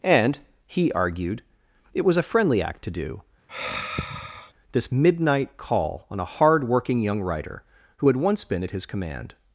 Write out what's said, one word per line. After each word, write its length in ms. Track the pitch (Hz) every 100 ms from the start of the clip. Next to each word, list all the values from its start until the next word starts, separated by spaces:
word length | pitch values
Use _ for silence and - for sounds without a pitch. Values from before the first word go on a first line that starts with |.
And, 360 | - 147 113 151 - _
he 260 | _ - 170
argued, 500 | 87 90 87 87 110 _ _ _ _ _
it 120 | - 190
was 120 | 170
a 60 |
friendly 380 | - 226 196 110
act 220 | 82 -
to 80 | -
do, 320 | 82 67 - _ _ _ - - - - - - - - - - _ _
this 200 | 123 -
midnight 640 | 127 165 170 160 139 135 -
call 500 | - 110 78 85 _
on 100 | 101
a 40 |
hard 440 | 87 - 156 160 120
working 320 | 123 - 123
young 220 | 104 104
writer 400 | 92 78 - - _ _ _ _
who 120 | 139
had 80 | 127
once 280 | 180 208
been 200 | - 87
at 80 | 90
his 140 | 98 -
command. 500 | 101 85 65 60 - _